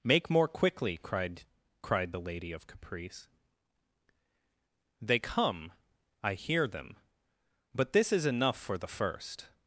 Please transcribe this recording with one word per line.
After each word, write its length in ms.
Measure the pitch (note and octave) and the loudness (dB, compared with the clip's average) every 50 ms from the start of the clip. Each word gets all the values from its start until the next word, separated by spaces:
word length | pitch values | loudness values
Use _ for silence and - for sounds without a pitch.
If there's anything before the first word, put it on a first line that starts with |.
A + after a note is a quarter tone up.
| _ | _
"Make 280 | A#2 C#3 E3+ - - | 6 4 4 4 4
more 160 | E3 E3 D#3+ | 4 4 4
quickly!" 500 | D3+ - - - F#3 - - C3+ G2+ E2+ | 4 2 2 2 2 2 0 -2 -2 -2
cried 460 | - - - - F#2+ F#2 F2+ F2 - - _ _ _ _ _ _ _ - | -4 -6 -4 -2 -2 -2 -4 -6 -10 -18 _ _ _ _ _ _ _ -2
cried 300 | - A2+ F#2+ F#2 F2 | 0 0 0 0 -2
the 100 | F2 F2+ | -6 -8
lady 320 | F2 F2+ E2+ F2 F2 E2 | -6 -6 -8 -6 -8 -8
of 160 | E2 D#2+ - - | -10 -10 -12 -16
caprice. 580 | - - - - G2+ E2+ E2+ F#2 - - - _ _ _ _ _ _ _ _ _ _ _ _ _ _ _ _ _ _ _ _ _ _ _ _ _ _ _ _ _ _ _ _ _ _ _ | -20 -18 -14 -12 -10 -10 -10 -12 -14 -18 -20 _ _ _ _ _ _ _ _ _ _ _ _ _ _ _ _ _ _ _ _ _ _ _ _ _ _ _ _ _ _ _ _ _ _ _
"They 180 | A#2+ G#2+ A#2+ | 0 2 2
come. 540 | A#2+ - - - A#3 A#3+ D3 F#2+ E2 D#2+ E2+ - _ _ _ _ _ _ _ _ _ | 2 2 0 0 2 2 2 0 -2 -10 -14 -16 _ _ _ _ _ _ _ _ _
I 140 | - G#2 F#2+ | -4 -4 -4
hear 320 | - - - D#3+ E3+ D3+ | -4 -4 -2 0 0 0
them. 300 | A2+ - D#2 C2 - A2+ - _ _ _ _ _ _ _ _ _ _ _ _ _ _ - | 0 -4 -10 -12 -12 -18 -20 _ _ _ _ _ _ _ _ _ _ _ _ _ _ -2
But 200 | - C3 - - | -2 -2 4 4
this 180 | G3+ A3+ - | 4 4 4
is 160 | G#3+ F3+ D3+ | 2 2 2
enough 300 | D3 B2 A#2+ C3 C3 A#2 - | 2 2 4 2 2 2 0
for 180 | - - G2+ | -4 -4 -4
the 160 | F2 - - - | -4 -4 -8 -2
first. 540 | - G#2+ F#2 - - - - - - - - _ _ _ | 0 0 0 0 -4 -10 -12 -12 -14 -16 -20 _ _ _